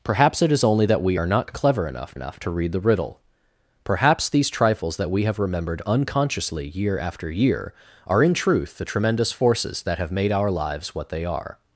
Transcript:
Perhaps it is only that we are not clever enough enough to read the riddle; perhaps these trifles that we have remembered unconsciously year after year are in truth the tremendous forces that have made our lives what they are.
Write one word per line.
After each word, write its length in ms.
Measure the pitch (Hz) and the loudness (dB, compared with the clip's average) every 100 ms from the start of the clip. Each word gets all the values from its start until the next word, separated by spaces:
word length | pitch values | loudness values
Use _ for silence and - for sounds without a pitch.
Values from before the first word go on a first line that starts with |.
Perhaps 380 | - 101 147 - | -2 4 4 4
it 100 | 165 | 2
is 120 | 143 | 4
only 220 | 117 107 | 4 4
that 160 | 107 107 | 4 2
we 160 | 92 | 2
are 120 | 90 85 | 0 2
not 260 | 104 - | 0 -2
clever 340 | - 139 117 80 | 0 0 0 -4
enough 280 | 62 65 | -6 -10
enough 260 | 67 65 - | -10 -12 -8
to 100 | - | -6
read 220 | 85 85 | -2 -2
the 80 | 92 | 0
riddle; 400 | 104 101 73 - _ _ _ _ _ _ | 2 2 -2 -8 _ _ _ _ _ _
perhaps 440 | - 95 135 165 - | -4 2 2 2 0
these 220 | 147 139 | 0 0
trifles 460 | - 113 107 82 82 | 2 2 2 -4 -4
that 140 | 90 | -2
we 140 | 95 | 0
have 140 | 107 101 | 0 0
remembered 440 | 98 87 82 82 - | -2 -2 -4 -6 -2
unconsciously 840 | 120 139 143 139 - - 80 71 | 0 0 0 -2 -4 -6 -6 -8
year 300 | 87 101 92 | -4 -2 -2
after 320 | 87 - 82 | -4 -6 -8
year 440 | 82 127 69 50 _ - - - | 0 2 2 -4 _ -20 -20 0
are 160 | 98 | 4
in 120 | 160 | 4
truth 440 | 180 - 131 71 - | 2 2 0 -2 -8
the 60 | |
tremendous 480 | - 107 110 113 117 | -6 0 0 2 -2
forces 500 | - 120 113 - - | 2 2 2 -2 -6
that 160 | - 82 | -4 -2
have 140 | 85 | -2
made 200 | 95 101 | 0 0
our 180 | 101 101 | 2 0
lives 440 | 87 76 73 - | 0 -2 -6 -8
what 140 | 78 73 | -10 -6
they 160 | 80 | -6
are. 340 | 85 73 - - _ | -4 -4 -8 -16 _